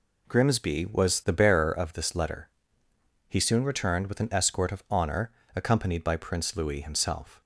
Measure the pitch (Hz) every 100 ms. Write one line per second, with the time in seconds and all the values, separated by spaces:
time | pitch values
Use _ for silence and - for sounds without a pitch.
0 | _ _ _ 120 139 120 - 76 90 107
1 | 92 - - 87 104 87 78 85 82 -
2 | - 85 78 - - _ _ _ _ _
3 | _ _ _ 95 - 113 135 139 95 87
4 | 98 101 113 98 - - 90 98 _ 98
5 | 80 - - _ _ - - 113 95 85
6 | 82 82 - 87 - 85 78 71 73 73
7 | - 78 - -